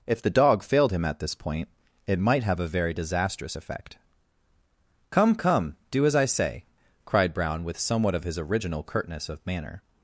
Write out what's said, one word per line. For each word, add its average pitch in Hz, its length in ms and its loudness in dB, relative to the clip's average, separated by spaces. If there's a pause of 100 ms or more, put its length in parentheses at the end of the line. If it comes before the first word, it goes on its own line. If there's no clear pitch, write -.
If 117 160 -2
the 104 100 0
dog 127 320 6
failed 135 300 2
him 85 120 0
at 76 140 -2
this - 160 -6
point 78 340 -6 (380)
it 98 120 2
might 120 240 2
have 95 160 0
a 87 80 -2
very 85 260 -2
disastrous 87 640 -4
effect. - 420 -12 (1120)
"Come, 214 240 4
come; 131 420 0 (140)
do 139 140 2
as 147 100 4
I 139 100 4
say," 76 400 -2 (400)
cried 92 280 2
Brown 82 300 -2
with 85 160 -6
somewhat 113 360 0
of 85 100 -2
his 85 120 -4
original 85 460 -2
curtness - 460 -6
of 76 180 -10
manner. 90 360 -6 (200)